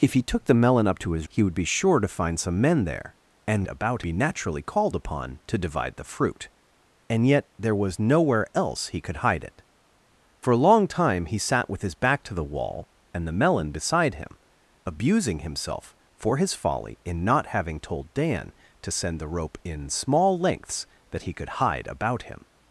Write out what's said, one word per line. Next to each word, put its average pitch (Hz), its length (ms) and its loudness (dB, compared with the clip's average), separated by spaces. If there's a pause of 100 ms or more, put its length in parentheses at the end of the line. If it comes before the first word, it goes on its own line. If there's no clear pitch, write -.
If 135 120 4
he 127 100 2
took - 220 -2
the 131 100 6
melon 120 320 6
up 92 120 2
to 92 120 -4
his 80 180 -4
he - 140 0
would 95 120 2
be 87 120 0
sure 180 340 4
to 101 160 -2
find 82 240 0
some 90 200 0
men 143 240 4
there, 69 320 -8 (300)
and 104 220 0
about 113 340 -4
be 82 120 -2
naturally 90 480 -2
called 208 340 -2
upon 65 520 -6
to 113 100 -2
divide 71 380 -4
the - 80 -12
fruit; - 460 -4 (600)
and 117 160 2
yet 139 320 4
there 110 160 0
was 98 240 0
nowhere 123 560 4
else 147 360 -2
he 82 120 -4
could - 240 -6
hide 92 180 2
it. - 200 -18 (760)
For - 120 2
a 120 120 6
long 202 240 8
time 107 380 2
he 101 140 -4
sat - 320 0
with 98 100 -4
his 95 140 -4
back 135 300 0
to 104 100 -10
the 85 80 -2
wall 67 440 -6 (280)
and 85 120 -4
the 82 120 -2
melon 120 320 2
beside 151 420 0
him, - 240 -14 (480)
abusing 107 540 0
himself 76 560 -8 (180)
for 117 240 0
his 190 160 0
folly 57 500 -4
in 85 220 -4
not 131 220 2
having 80 320 -2
told - 340 -8
Dan 135 400 -2 (300)
to - 80 -6
send 85 280 -4
the 78 80 -8
rope 78 360 -4
in 73 260 -8
small 175 480 2
lengths - 480 -2 (240)
that - 140 -6
he 90 100 -6
could - 240 -10
hide 73 300 0
about 113 420 -4
him. - 160 -16 (260)